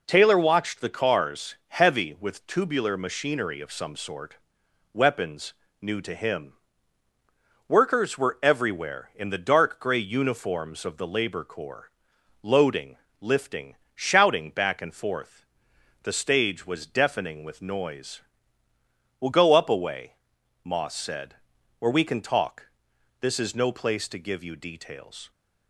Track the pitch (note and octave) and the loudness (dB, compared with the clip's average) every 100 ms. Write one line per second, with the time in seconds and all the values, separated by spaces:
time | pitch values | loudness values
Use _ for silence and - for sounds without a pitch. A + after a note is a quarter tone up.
0 | - F3+ G#3+ F#3+ D#3+ E3+ - - A#2 - | 4 6 8 6 6 2 0 -6 -8 0
1 | C3 A2+ D2+ D2 - - _ - F3 B2+ | 4 4 2 -6 -14 -16 _ 4 4 4
2 | E2 E2+ G2+ - - F3 F#3+ C#3+ G#2+ F#2+ | -4 -6 -8 -8 -6 -4 -2 -2 -2 -2
3 | F#2 - C#3+ D3 F2+ C#2+ D2 - E2 D2 | -4 -6 -4 -4 -4 -6 -12 -8 -8 -8
4 | - D2 D2 - _ _ _ _ _ G#2 | -12 -12 -14 -18 _ _ _ _ _ 2
5 | C#3 C#3+ E2+ D2 - _ _ _ G2+ G#2 | 2 2 -8 -8 -14 _ _ _ -6 -6
6 | F#2 - A2 F2+ C#2 _ _ _ _ _ | -8 -6 -4 -4 -8 _ _ _ _ _
7 | _ _ _ _ _ _ _ G#3 B3+ B3 | _ _ _ _ _ _ _ 4 6 2
8 | G3+ - B2+ - C#3+ C3+ A#2+ F2+ D#2 C2+ | -2 0 -2 4 4 4 0 -2 -6 -8
9 | - - G2+ F#2+ F2+ D3+ D#3 - B2+ B2+ | -14 -10 -6 -6 4 4 4 -2 -2 -2
10 | G2 B2 C3+ A#2 G#2 F2 D#2+ D#2+ F#2 D#2 | -2 -2 -2 -2 -4 -4 -6 -8 -10 -8
11 | F2 G#2 A2+ F2+ - - D2 A#1+ - _ | -4 -2 -2 -6 -10 -12 -12 -14 -20 _
12 | _ _ _ _ G#2+ C3+ C#3+ F#2+ C#2 - | _ _ _ _ 2 4 4 2 -8 -20
13 | _ _ G#2+ C3+ - E2 C2+ - _ - | _ _ -2 -2 -2 -12 -12 -20 _ -10
14 | - F#3+ G3+ G2 D#2 G#2 G2 F#2 E2+ - | 2 6 6 2 -6 -4 -2 -4 -10 -8
15 | G#2+ E2+ - _ _ _ _ _ _ _ | -6 -6 -8 _ _ _ _ _ _ _
16 | - - - C#3 A2 E2+ - F2 D2+ - | -6 -4 0 2 0 -4 -8 -10 -4 0
17 | C#3 - F2+ D2+ D#2 - F#2 G2 F2 C#2+ | 0 0 -8 -10 -14 -12 -8 -6 -6 -10
18 | C2 - _ _ _ _ _ _ _ _ | -16 -18 _ _ _ _ _ _ _ _
19 | _ _ C3 E3+ F3 D3+ - G2+ F2 C2+ | _ _ 2 6 8 8 6 0 0 -8
20 | B1 _ _ _ _ _ F#2 F2 D2+ - | -14 _ _ _ _ _ -6 -4 -4 -8
21 | - D2+ C#2 - _ _ _ _ A#2 D3 | -8 -8 -10 -18 _ _ _ _ 0 2
22 | D#3 A#2+ - A#2 D2+ - - _ _ _ | 0 -4 0 0 0 -6 -20 _ _ _
23 | _ _ B2+ - A2 A2+ B2 B2 A#2 G#2+ | _ _ -4 -2 -4 0 -2 -2 -4 -4
24 | - F#2+ E2+ F#2 E2+ D#2 E2+ E2 - C#2 | -6 -10 -6 -6 -8 -12 -14 -14 -16 -16
25 | - - - _ _ _ | -16 -20 -20 _ _ _